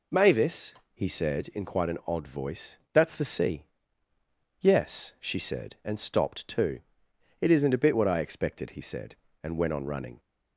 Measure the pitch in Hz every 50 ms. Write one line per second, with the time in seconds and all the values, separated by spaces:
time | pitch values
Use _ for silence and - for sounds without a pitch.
0 | _ _ - 180 202 202 143 110 117 165 - - - - - - _ _ _ -
1 | 101 90 - - 82 76 71 76 - - _ 82 - - - 95 87 85 82 -
2 | _ - 85 82 73 67 65 71 67 69 82 - - - - _ _ _ _ 151
3 | 160 - - - 151 - - - - 110 82 76 - _ _ _ _ _ _ _
4 | _ _ _ _ _ _ _ _ _ _ _ _ - 190 196 143 - - - -
5 | - - _ _ - - - 92 - - 73 60 55 52 - _ _ 101 107 107
6 | - - - 104 78 69 - - - - - - 104 80 67 58 _ _ _ _
7 | _ _ _ _ _ _ _ _ - 165 170 147 143 139 127 123 147 156 - 113
8 | 107 98 87 82 76 - - - 87 76 - - 69 - - - - - - 62
9 | 55 57 - _ _ _ _ _ - 80 82 82 85 80 78 71 69 71 71 69
10 | 64 60 60 - _ _ _ _ _ _ _